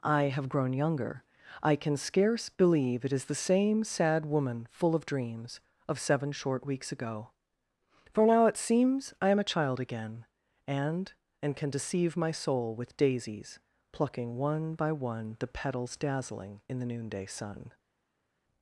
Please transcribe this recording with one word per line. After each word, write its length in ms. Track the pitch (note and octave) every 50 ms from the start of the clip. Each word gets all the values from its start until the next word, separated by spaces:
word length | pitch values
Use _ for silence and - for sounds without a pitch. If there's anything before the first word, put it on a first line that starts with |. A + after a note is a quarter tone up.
| -
I 200 | D3 D3+ D3 C#3+
have 260 | C#3+ C3 D3 C3+ B2+
grown 240 | - C#3+ C3 B2+ C3
younger; 500 | C3 D3 D#3+ E3 C3+ A#2 A2 - C3 _ _ _ _ _ - - -
I 140 | - D3+ D3
can 200 | C#3+ - D#3 D3
scarce 540 | C#3 - - - F#3+ G3 G#3+ A#3 A3+ - -
believe 560 | _ - F#3 F3 E3+ D3+ C3 B2 B2 A#2+ -
It 80 | C3+ C#3
is 120 | C3 -
the 100 | - D3
same 480 | - - - F#3 F#3+ G3+ G#3+ G#3+ A3 G#3+
sad 420 | - - - F3 D#3+ D#3 D#3+ D#3
woman 420 | D3+ D3 D3+ C#3 B2+ A#2 A#2 A#2 -
full 240 | _ - F3 E3+ D#3+
of 100 | D#3 C#3+
dreams 540 | - C#3+ C3+ B2 A#2 A2+ A2+ A#2 A#2+ - - _ _ _ _ _
Of 120 | - B2+ B2+
seven 320 | - - D3 C3 C#3+ C#3+
short 340 | C#3+ - - C#3 C3 B2+ -
weeks 260 | C#3 C#3 C3 - -
ago, 420 | C#3+ - C3 A2+ A2 G#2+ A#2 - _ _ _ _ _ _ _ _ _ _ _ _ _ _ _ -
for 140 | _ A3 A3
now 220 | A3 A3+ A3+ A3+
it 100 | A3 -
seems 560 | - - - A#3 A#3+ B3 B3+ C4 C4+ C4+ - - _
I 80 | F#3+ G3
am 80 | G3+
a 140 | G#3 G3 -
child 320 | - F3 D3+ C3+ B2+ B2
again, 440 | C3 - B2 A2+ A2 A2 A2 A#2 A2+ _ _ _ _ _ _ _ _
and 460 | - C#3+ C#3 C#3 D3+ D#3+ F3+ F#3+ - - _ _ _ _ _
and 160 | - D3 C3+
can 120 | - D#3 C#3+
deceive 460 | C3+ C#3 - - - F3+ F3 E3+ -
My 160 | F3 D#3+ D#3+
soul 460 | D#3 - - D#3+ C3+ B2+ A#2 A2+ A2+
with 180 | A2+ A#2+ - -
daisies, 640 | - D3 C3+ B2+ A#2+ - A2+ G#2 G#2 - - - - _ _ _ _ _ _
plucking 460 | - - D#3 B2+ - C3 A#2+ A#2+ A#2
one 380 | B2 C#3 D3 D3+ D#3 D#3+ D#3+ D#3+
by 180 | D#3 D#3 D#3 D#3
one 420 | D3 C3 A#2+ A2+ A2+ A2+ A2 A2 _
The 60 | B2+
petals 500 | A#2+ - - - C#3 B2+ B2+ B2 A#2+ -
dazzling 640 | - - C#3+ C3+ C3+ B2+ - G#2+ - F#2 G2+ G2+ G2+ _ -
in 100 | C3 B2+
the 60 | B2
noonday 400 | A#2+ A#2 A#2 A2+ A2 G#2+ G2 F#2+
sun. 480 | - - - A2+ G2+ G2+ - - - _ _ _ _ _ _ _ _ _ _ _ _ _ _ _ _ _ _